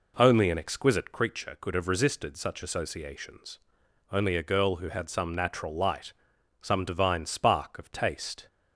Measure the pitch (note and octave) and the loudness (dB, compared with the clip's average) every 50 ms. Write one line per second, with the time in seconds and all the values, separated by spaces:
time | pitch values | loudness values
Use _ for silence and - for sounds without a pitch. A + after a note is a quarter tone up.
0 | _ _ _ - B2 C3 B2 A2 G2+ F2+ E2 D#2+ D#2 - - - - C3+ A2 F2+ | _ _ _ 6 8 8 8 8 6 4 2 -2 -4 -8 -10 2 2 2 2 2
1 | - - - - A#2+ A2+ - - - - D2 _ - - F2 F2+ E2+ F2+ F#2 F#2+ | -2 -6 -4 -4 -4 -4 -4 -10 -12 -12 -14 _ -8 -4 -4 -2 0 0 0 2
2 | C3 C#3+ - - - D#2 C#2+ - - F#2+ - - - - - F2+ D#2+ - - E2+ | 2 0 0 -2 -10 -10 -10 -6 -6 -6 -6 -6 -10 -6 -4 -4 -4 -6 -8 -10
3 | D2+ C#2+ C#2 - - - - - - - - - _ _ _ _ _ _ _ _ | -10 -10 -12 -12 -14 -16 -16 -18 -16 -16 -16 -18 _ _ _ _ _ _ _ _
4 | _ _ G2 G2 G2+ G2 F2+ E2+ D#2+ - G2 G2 G2 G2 F#2 E2 F#2 E2 - F#2 | _ _ -2 0 0 2 0 0 0 0 2 2 4 2 0 -2 -6 -6 -6 -6
5 | E2+ - - - F2+ E2+ E2+ F2+ F#2 - - - - D#2+ D#2 E2 F#2 G2 D#2 - | -6 -4 -4 -4 -2 -2 -2 -2 -2 -2 -4 -6 -8 -6 -2 0 0 0 0 -2
6 | - - - _ _ _ _ _ _ _ _ _ - - G#2 F#2+ F#2 F#2 F2+ E2 | -10 -18 -20 _ _ _ _ _ _ _ _ _ -2 0 0 0 0 -2 0 2
7 | G2 F#2 F2+ E2 D#2+ - - - - A#2 G2 D2+ C#2+ - - - - - - - | 2 2 2 0 -2 -6 -6 2 4 4 4 4 0 -8 -14 -18 -18 -14 -6 -2
8 | - G2 D#2 - - - - - - _ _ _ _ _ _ | -2 -2 -2 -4 -10 -12 -12 -12 -16 _ _ _ _ _ _